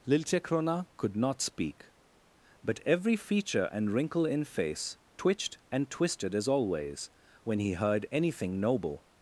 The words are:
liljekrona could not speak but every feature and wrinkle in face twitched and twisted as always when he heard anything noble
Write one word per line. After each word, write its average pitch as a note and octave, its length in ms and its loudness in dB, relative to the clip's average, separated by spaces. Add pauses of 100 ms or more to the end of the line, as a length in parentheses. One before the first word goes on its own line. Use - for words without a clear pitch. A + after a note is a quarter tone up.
liljekrona E3 800 2 (100)
could G2 180 -2
not B2+ 280 0
speak - 480 -4 (720)
but - 220 -2
every F#3 320 4
feature G3 520 0
and G#2 220 0
wrinkle D#3 320 0
in D3 220 0
face - 500 -4 (220)
twitched - 400 0 (120)
and C3+ 200 -2
twisted G2+ 440 -2
as G#2 140 0
always F2+ 640 0 (320)
when A2 160 -2
he G2+ 160 0
heard G#2 380 2
anything A#2 480 -2
noble G2 480 -2 (140)